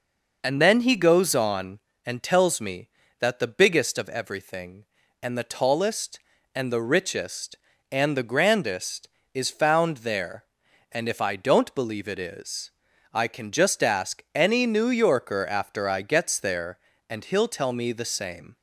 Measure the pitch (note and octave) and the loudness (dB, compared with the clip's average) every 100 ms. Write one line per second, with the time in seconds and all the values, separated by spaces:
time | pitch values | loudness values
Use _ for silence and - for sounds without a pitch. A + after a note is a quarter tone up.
0 | _ _ _ _ B2+ C#3 E3 A#3 A#3+ A3+ | _ _ _ _ -4 4 6 6 2 4
1 | E3+ F3 F3 C3+ G#2+ G2 F#2+ G2 _ _ | 6 6 4 0 0 -2 -6 -14 _ _
2 | - B2 - F#3 F3+ - G#2 F2+ - _ | -10 -8 2 4 4 0 -6 -8 -14 _
3 | _ _ A#2+ - A#2+ A2 G3 E3 A#2+ - | _ _ -2 -2 -6 4 4 4 0 -4
4 | G#2+ - A2 G2 - F#2+ F2+ F#2+ _ _ | -6 -8 -8 -10 -10 -12 -12 -16 _ _
5 | _ _ B2 A#2+ A#2 - C3 D3+ G3+ A3 | _ _ -6 -6 -8 -2 0 2 0 -4
6 | - - _ _ _ C3+ C3 A#2 A#2 E3+ | -10 -14 _ _ _ -6 -2 -2 2 0
7 | F#3 G2+ F2+ - - - _ _ _ C3+ | 0 -6 -6 -12 -14 -18 _ _ _ -2
8 | D3 C3+ A2+ C3 F#3+ A3 A#2 F2+ - - | 0 0 -2 2 2 2 0 -6 -8 -12
9 | - _ _ C3 B2+ - D3+ D#3+ E3 C#3 | -18 _ _ -6 -6 0 2 4 2 -2
10 | A2+ G#2 E2+ A2+ _ _ _ _ _ A#2+ | -4 -4 -6 -12 _ _ _ _ _ -6
11 | A#2 - G#2 G2+ B2 F#3 C4 - A#2+ G#2+ | -6 -2 -4 -2 4 4 4 -4 -4 -6
12 | G2+ F#2+ F2 F#2 - - - _ _ _ | -6 -8 -8 -10 -12 -12 -12 _ _ _
13 | _ A2+ A#2 - G#2+ G2 F#3+ - B2+ G2 | _ -2 -2 -4 -6 2 2 4 2 0
14 | F#2 - _ C#3 F3+ A#3+ B3 G#3+ A#3 A#3+ | -2 -10 _ 0 2 2 2 2 0 2
15 | G#3+ B2+ - G2 F2 G2+ - - G2+ F#2+ | 4 2 0 -4 -2 -4 -4 -4 -2 -2
16 | G2 D3+ E3+ - G2+ F2 E2+ F2+ _ _ | 2 0 0 -4 -2 -4 -6 -12 _ _
17 | _ A2 - G3 A#3 - C3 B2 A#2+ A2+ | _ -12 -2 0 0 -2 -4 -2 -4 -4
18 | A#2 - F#2+ D2 - - | -6 -6 -6 -10 -18 -20